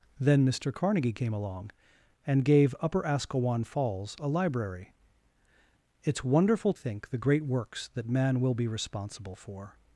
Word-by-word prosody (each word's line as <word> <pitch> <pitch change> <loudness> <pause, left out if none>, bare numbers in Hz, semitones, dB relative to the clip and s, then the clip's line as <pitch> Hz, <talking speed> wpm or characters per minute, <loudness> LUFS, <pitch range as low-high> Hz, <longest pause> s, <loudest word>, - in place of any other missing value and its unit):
Then 140 0 +6
Mister 130 +1 +1
Carnegie 175 - 0
came 110 +1 -3
along 100 -1 -7 0.6
and 135 -1 +3
gave 145 -1 +6
Upper 185 +4 0
Asquewan 125 -5 -1
Falls 110 -6 -4
a 145 - -5
library. 120 - -3 1.1
It's 150 - -2
wonderful 195 - +4
think 115 - -9
the 130 - -3
great 145 +6 +2
works 130 -5 -4
that 120 -2 -7
man 130 0 +2
will 130 -1 +2
be 120 0 -1
responsible 105 -3 -7
for. 100 0 -15
130 Hz, 145 wpm, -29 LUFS, 110-145 Hz, 1.1 s, Then